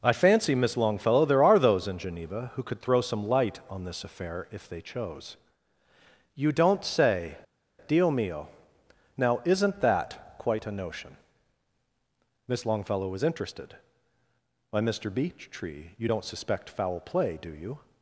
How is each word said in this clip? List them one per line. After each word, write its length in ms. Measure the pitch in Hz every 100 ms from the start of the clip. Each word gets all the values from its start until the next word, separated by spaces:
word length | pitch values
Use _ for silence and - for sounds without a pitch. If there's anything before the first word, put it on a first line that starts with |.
"I 100 | 120
fancy, 420 | 113 185 220 190
Miss 220 | 127 123 120
Longfellow, 480 | 110 104 117 123
there 180 | 151 135
are 160 | 156 208
those 280 | 127 95 98
in 120 | 90
Geneva 520 | 92 85 80 104 123
who 80 | -
could 180 | 123 117
throw 200 | - 123
some 260 | 120 110 104
light 320 | 131 117 - -
on 140 | 95
this 200 | 90 85
affair 440 | - - 87 87 87
if 160 | - -
they 140 | 85
chose." 560 | - 127 101 73 - - _ _ _ _ _ _ _ _ _
"You 180 | - 147
don't 320 | 151 170 196
say! 540 | - - 135 92 82 - - _ _ _ -
Dio 240 | 156 180
mio! 380 | 135 101 76 71 - _ _ _ _ _ -
Now 240 | 123 120
isn't 340 | 170 190 202 190
that 580 | 120 92 - - - -
quite 300 | 127 110 110
a 60 |
notion!" 420 | 101 87 - - - _ _ _ _ _ _ _ _ _ _ _ _ -
Miss 160 | 123
Longfellow 420 | 117 107 98 101 95
was 160 | 95
interested. 540 | 147 160 95 - 67 - _ _ _ _ _ _ _ _ _
"Why, 100 | 104
Mister 280 | 113 107 107
Beechtree, 840 | 98 170 - - - 90 73 82 -
you 120 | 113
don't 180 | 110
suspect 460 | - 110 - 98 -
foul 280 | - 92 87
play, 380 | - 180 131 80
do 160 | 85
you?" 280 | 76 92 143 _ _